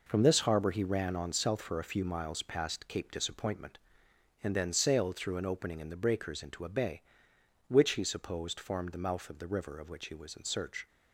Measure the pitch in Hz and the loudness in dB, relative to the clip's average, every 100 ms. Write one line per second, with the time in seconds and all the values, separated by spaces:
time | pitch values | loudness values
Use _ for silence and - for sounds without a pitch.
0 | - 107 131 160 - 104 98 98 95 95 | 2 8 8 8 6 4 4 2 0 0
1 | 92 90 85 - 120 107 - 82 - 104 | 0 -2 -2 0 0 0 -2 -4 -2 -2
2 | 90 85 80 80 - 85 80 - - 101 | 0 -2 -4 -6 -6 -4 -4 -6 -4 -6
3 | - - - - 110 98 73 - _ _ | -4 -4 -4 -2 -4 -4 -8 -16 _ _
4 | _ _ _ _ 104 98 87 85 147 131 | _ _ _ _ 0 0 2 2 4 4
5 | 92 92 - 90 95 92 92 80 78 85 | 2 -2 -4 -2 -2 -2 -4 -6 -8 0
6 | 117 113 - 76 73 - 85 104 110 73 | 2 2 -2 -8 -10 -10 -4 -2 -2 -4
7 | _ _ _ _ _ _ _ 127 143 - | _ _ _ _ _ _ _ 6 6 2
8 | 92 - - 85 85 - - 95 90 87 | -2 -4 -6 -4 -4 -8 -4 -2 -2 -4
9 | 92 90 - 76 87 98 80 76 78 78 | -2 -2 -6 -12 -4 -4 -4 -10 -10 -10
10 | - 78 76 - - 107 76 - - _ | -10 -10 -10 -10 -4 -4 -4 -8 -12 _
11 | _ | _